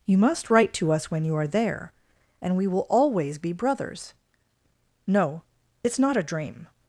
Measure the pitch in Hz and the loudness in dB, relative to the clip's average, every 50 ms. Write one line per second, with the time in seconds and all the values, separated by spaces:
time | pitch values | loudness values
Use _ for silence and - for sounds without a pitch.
0 | _ - 190 190 208 269 330 - - - 226 170 185 190 - - 180 156 156 156 | _ 4 4 4 6 4 2 0 0 4 4 4 6 4 0 -2 0 2 2 0
1 | - - 165 160 160 160 156 151 151 151 151 214 233 202 - - - 160 _ _ | -2 -4 -4 -2 -2 -2 -2 -2 -2 0 0 0 0 0 -4 -6 -12 -16 _ _
2 | _ _ _ _ _ _ _ _ - 180 185 185 196 196 180 190 - - 190 233 | _ _ _ _ _ _ _ _ -4 -2 0 0 0 0 0 -2 0 2 2 2
3 | 285 302 233 185 143 143 151 147 - 170 175 175 233 262 277 - - - - - | 4 4 2 0 -2 -2 -6 -6 -6 -6 -4 -2 -2 -2 -2 -2 -6 -10 -10 -14
4 | - - _ _ _ _ _ _ _ _ _ _ _ _ _ _ _ _ _ _ | -16 -18 _ _ _ _ _ _ _ _ _ _ _ _ _ _ _ _ _ _
5 | _ - 190 208 180 143 156 165 _ _ _ _ _ _ _ _ - 240 - - | _ 0 2 2 2 0 -4 -10 _ _ _ _ _ _ _ _ -4 -4 0 2
6 | 262 277 277 226 165 143 170 156 156 123 - 120 165 - _ _ _ | 0 2 2 0 -2 -2 -6 -8 -8 -8 -12 -16 -20 -20 _ _ _